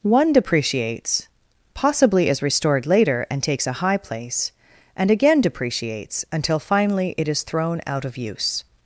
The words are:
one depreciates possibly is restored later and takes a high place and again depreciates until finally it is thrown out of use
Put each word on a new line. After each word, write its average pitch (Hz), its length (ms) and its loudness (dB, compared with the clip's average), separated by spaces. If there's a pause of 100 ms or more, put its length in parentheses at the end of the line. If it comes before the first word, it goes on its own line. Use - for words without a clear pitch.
one 269 300 4
depreciates 131 920 0 (480)
possibly 220 520 4
is 135 140 0
restored 143 460 0
later 160 420 2
and 139 140 -4
takes 143 240 -2
a 127 60 -4
high 185 240 -2
place 120 540 -8 (460)
and 190 140 2
again 277 300 4
depreciates 117 880 -4
until 160 260 -2
finally 202 640 0
it 156 80 -2
is 151 160 -4
thrown 165 420 -4
out 139 180 -6
of 131 140 -8
use - 480 -6 (200)